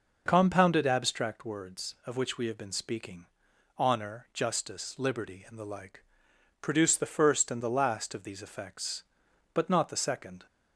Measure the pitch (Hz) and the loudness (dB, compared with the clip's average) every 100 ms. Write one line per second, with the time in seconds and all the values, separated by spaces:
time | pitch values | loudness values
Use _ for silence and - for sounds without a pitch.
0 | _ _ - 180 185 175 180 165 135 127 | _ _ 4 6 6 6 6 6 2 2
1 | 127 - 117 - 117 101 92 92 - - | 0 -2 -6 -4 -10 -8 -10 -12 -12 -12
2 | - 123 127 - 113 110 101 95 - 113 | -8 -4 -4 -2 -4 -4 -6 -8 -4 -6
3 | 110 90 87 _ _ _ _ - 131 117 | -6 -16 -20 _ _ _ _ -2 0 2
4 | 104 113 - - 120 - - 92 - - | -2 -12 -14 -2 -2 -2 -6 -10 -12 -2
5 | 135 120 95 92 - 113 104 101 95 - | -2 -2 -8 -12 -16 -12 -10 -10 -12 -20
6 | _ _ _ _ _ _ - 147 160 - | _ _ _ _ _ _ 0 4 4 4
7 | - - 151 135 - 120 120 127 135 107 | 0 4 6 6 0 -2 0 2 2 0
8 | - 110 98 95 98 - 98 - - - | -6 -8 -10 -12 -12 -12 -12 -8 -8 -8
9 | _ _ _ _ _ - 165 180 147 110 | _ _ _ _ _ -2 2 2 2 -2
10 | - 127 95 92 - _ _ | -2 -4 -8 -18 -20 _ _